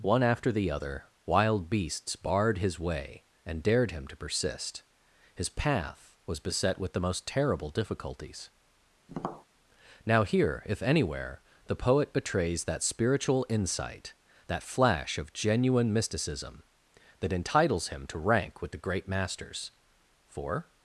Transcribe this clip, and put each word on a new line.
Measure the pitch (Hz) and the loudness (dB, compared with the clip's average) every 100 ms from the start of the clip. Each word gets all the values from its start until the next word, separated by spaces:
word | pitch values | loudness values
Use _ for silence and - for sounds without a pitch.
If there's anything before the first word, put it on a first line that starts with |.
One | 98 120 | 4 4
after | 120 120 135 | 4 2 0
the | 107 92 | 0 0
other, | 73 71 69 - _ - | -2 -4 -8 -12 _ 2
wild | 90 110 107 82 | 4 4 2 2
beasts | 110 80 - - | 0 0 -6 -8
barred | - 73 95 110 98 | -6 0 2 2 2
his | 95 82 | -2 -2
way | 85 76 67 60 _ _ | -2 -2 -6 -16 _ _
and | - 82 | -8 -2
dared | 104 120 117 | 2 2 2
him | 80 67 | -4 -10
to | |
persist. | - 78 - 73 - - - _ _ _ _ - | -12 -6 -4 -4 -6 -10 -12 _ _ _ _ -20
His | - 90 | -6 -4
path | - 147 131 73 - - _ | -2 0 0 -2 -10 -20 _
was | - 82 | -8 -6
beset | - - 95 - | -4 0 0 0
with | 92 | -2
the | - | -2
most | 90 92 - | -2 -2 -2
terrible | 135 143 92 76 | 0 0 0 -2
difficulties. | 113 107 87 78 - 73 - - _ _ _ _ _ _ - - - _ _ _ _ - - | -4 -4 -6 -8 -10 -14 -14 -18 _ _ _ _ _ _ -8 -8 -8 _ _ _ _ -20 -10
Now | - 113 | 2 2
here, | 104 190 98 65 - | 4 4 2 0 -6
if | 107 | -2
anywhere, | 101 160 92 67 64 67 _ _ - | 2 4 2 -2 -8 -12 _ _ -6
the | - | 0
poet | 123 139 139 | 4 4 2
betrays | - - 101 85 85 | -2 0 0 0 0
that | - 80 | -4 -2
spiritual | - - 117 139 - 131 - | -4 0 0 2 2 0 2
insight, | 110 95 - 60 57 - - _ - - | 0 0 -2 -6 -10 -18 -20 _ -20 -6
that | 85 | -6
flash | - - 127 80 65 - | -4 4 4 4 -2 -8
of | 76 | -8
genuine | - 104 117 127 123 117 | -4 0 2 4 4 4
mysticism, | 107 107 101 - - 62 - - _ _ - - _ | 2 0 -4 -6 -6 -10 -16 -20 _ _ -20 -20 _
that | 92 | -2
entitles | 90 87 151 160 92 - | -2 2 4 4 2 -2
him | 73 67 | -8 -8
to | 85 | -2
rank | 90 110 87 - | 4 4 2 -8
with | 90 | -10
the | - | -6
great | - 92 - | -4 -4 -2
masters. | 95 92 - - - - _ _ _ _ _ _ | -2 -2 -6 -10 -12 -14 _ _ _ _ _ _
For | - 71 117 - _ | -10 -4 -4 -6 _